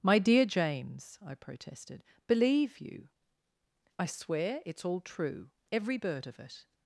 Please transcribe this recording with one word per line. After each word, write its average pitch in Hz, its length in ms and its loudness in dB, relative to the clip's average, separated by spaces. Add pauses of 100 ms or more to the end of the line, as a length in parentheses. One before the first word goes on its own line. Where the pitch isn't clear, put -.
"My 202 140 6
dear 226 280 6
James!" 135 760 -2
I 143 140 -12
protested. - 680 -16 (240)
"Believe 254 520 4
you!" - 300 -12 (920)
"I 180 80 0
swear 180 580 -4
it's - 180 -10
all 180 180 -2
true. - 500 -6 (220)
Every 226 240 -2
bird 160 320 -4
of 123 120 -14
it." - 280 -18 (180)